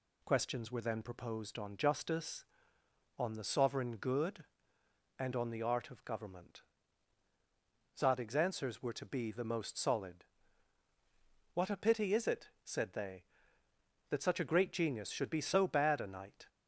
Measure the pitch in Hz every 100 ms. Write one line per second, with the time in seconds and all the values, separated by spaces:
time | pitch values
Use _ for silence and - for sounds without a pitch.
0 | _ _ - 131 - 123 110 123 113 110
1 | 117 117 123 110 107 - 104 101 147 143
2 | - 165 - - - _ _ _ _ _
3 | _ - 120 110 104 - 139 135 123 110
4 | 131 131 170 196 - _ _ _ _ _
5 | _ - 131 123 120 113 113 120 - 123
6 | - 110 104 92 85 - _ _ _ _
7 | _ _ _ _ _ _ _ _ _ -
8 | 139 127 110 131 180 180 131 110 120 110
9 | 104 135 113 107 113 117 104 - - 117
10 | 92 87 - _ _ _ _ _ _ _
11 | _ _ _ - _ - 190 196 220 226
12 | 202 214 208 120 - _ - - 110 113
13 | 98 95 _ _ _ _ _ _ _ _
14 | _ 143 190 175 143 165 190 - 165 117
15 | 98 - 120 160 - 190 190 143 151 143
16 | 101 95 98 _ - _